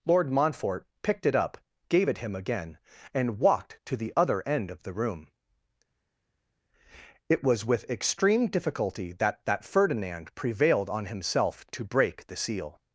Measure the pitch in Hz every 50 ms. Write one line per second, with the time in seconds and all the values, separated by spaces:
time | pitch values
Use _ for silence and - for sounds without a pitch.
0 | _ 160 170 180 170 131 131 135 147 156 143 - - 101 92 90 - _ _ _
1 | - - 208 - - 147 127 120 87 80 - - _ _ _ _ _ _ - 180
2 | 202 151 117 - 117 107 98 95 95 - 120 101 85 82 80 _ _ _ - -
3 | - - - 135 127 120 107 104 139 196 - 92 - _ - _ _ - 135 110
4 | 113 110 - 156 175 147 110 95 - 131 151 135 101 87 87 - _ 101 87 101
5 | 117 117 92 80 78 _ _ _ _ _ _ _ _ _ _ _ _ _ _ _
6 | _ _ _ _ _ _ _ _ _ _ _ _ _ _ _ _ _ _ - -
7 | - - _ _ _ _ 160 - - 131 120 104 107 113 123 110 - - 123 113
8 | - - - - 190 202 214 233 247 196 - 175 - 160 - - 110 95 - -
9 | 95 87 87 - 110 104 - _ _ - 104 - - - - 190 202 180 139 110
10 | 98 90 87 85 82 - _ - - 123 110 101 143 160 151 104 98 98 95 110
11 | 104 90 110 98 90 - - 143 107 87 - - - _ - - 110 98 - 131
12 | 127 90 - - - - 92 - - - 110 95 80 76 - _ _ _